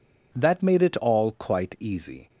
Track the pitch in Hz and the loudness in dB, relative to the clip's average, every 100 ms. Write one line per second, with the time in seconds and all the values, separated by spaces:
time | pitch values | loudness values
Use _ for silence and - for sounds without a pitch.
0 | _ _ _ 123 151 180 190 180 175 - | _ _ _ 0 2 2 2 4 2 0
1 | 120 110 110 107 - 95 92 - 110 92 | 0 2 0 -4 -4 -2 -2 -8 -6 -6
2 | - 65 - _ | -8 -16 -18 _